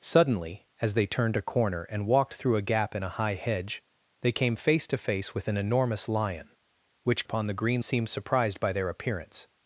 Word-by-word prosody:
Suddenly, 105 - +3 0.2
as 110 -3 0
they 110 -3 +4
turned 115 +1 0
a - - 0
corner 100 -6 0
and 105 +2 -5
walked 135 +3 +4
through 130 -4 +1
a 105 - +1
gap 110 +1 0
in 100 - -3
a 95 -1 -6
high 110 -2 0
hedge, 100 0 -3 0.4
they 120 - +3
came 120 0 +1
face 155 +7 +3
to 135 - 0
face 100 -4 -2
with - - -5
an 105 -2 0
enormous 110 +1 +1
Lion, 105 -8 -2 0.5
which 120 -1 +2
upon 110 -1 -3
the 105 - -2
green 120 +4 0
seemed 115 -4 +1
surprised 120 -7 +1
by 95 - +1
their 95 -1 -1
appearance. - - -5
110 Hz, 205 wpm, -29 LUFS, 100-120 Hz, 0.5 s, they